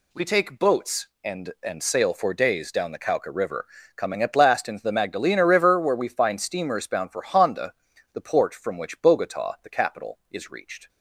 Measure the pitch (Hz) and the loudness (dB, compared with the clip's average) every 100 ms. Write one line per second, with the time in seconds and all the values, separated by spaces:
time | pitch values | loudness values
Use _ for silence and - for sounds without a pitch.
0 | _ - 175 208 - 127 196 165 - - | _ -10 0 0 -2 0 2 2 0 -8
1 | - _ 104 95 90 - - 82 - 135 | -10 _ -8 -8 -10 -10 -10 -6 -2 2
2 | 101 - 101 92 127 90 - 101 85 78 | 2 0 -4 2 2 0 -4 -4 -4 -6
3 | - 82 - 78 92 73 - - - - | -4 -4 -4 -4 -2 -4 -10 -20 -20 -8
4 | 95 95 117 139 143 117 - 104 113 107 | -6 -2 0 6 6 4 -2 -6 -2 -2
5 | 104 85 151 202 175 180 175 180 160 123 | -2 -2 0 2 4 6 4 2 0 -2
6 | 123 - 113 101 - 180 156 107 - 98 | -4 0 0 0 -6 -6 -4 -4 -4 -4
7 | 92 - - 190 170 - 64 _ _ _ | -4 -10 0 4 4 2 -10 _ _ _
8 | _ - - 151 98 - 113 90 80 - | _ -14 0 2 2 -2 -8 -8 -10 2
9 | 160 143 90 71 50 - - - 95 - | 4 4 0 -6 -6 -8 -8 -4 -4 -4
10 | - - _ 98 - 60 - - - _ | -14 -14 _ -14 -12 -18 -16 -18 -20 _